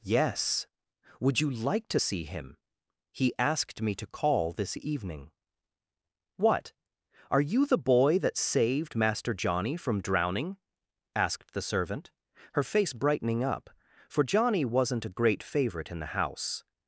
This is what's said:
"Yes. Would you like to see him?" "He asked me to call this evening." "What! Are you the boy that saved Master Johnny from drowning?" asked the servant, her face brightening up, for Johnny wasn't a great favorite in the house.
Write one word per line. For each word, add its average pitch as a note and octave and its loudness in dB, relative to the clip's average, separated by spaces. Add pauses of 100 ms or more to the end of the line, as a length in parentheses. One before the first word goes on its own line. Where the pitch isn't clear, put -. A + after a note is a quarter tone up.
"Yes. A#2 -2 (520)
Would B2+ 2
you D#3 0
like C3 -2
to D3 2
see F2 0
him?" D2 -10 (540)
"He B2+ 0
asked C#3 -2
me G#2+ 0
to G#2 -10
call G2 0
this - -4
evening." F#2 -8 (1040)
"What! G3 2 (560)
Are C#3 4
you G3+ 2
the C#4 4
boy C3+ 6
that D3+ 0
saved C3+ 0
Master A2+ 0
Johnny G2 -2
from G#2 -2
drowning?" F#2+ 0 (580)
asked - -2
the G2 -4
servant, G2 -4 (420)
her C#3+ 2
face G#3 0
brightening A#2 0
up, - -4 (400)
for D3 2
Johnny G#3 2
wasn't A#2+ 0
a G#2+ -4
great A2 2
favorite G2 -2
in E2+ -6
the D#2 -8
house. - -4 (240)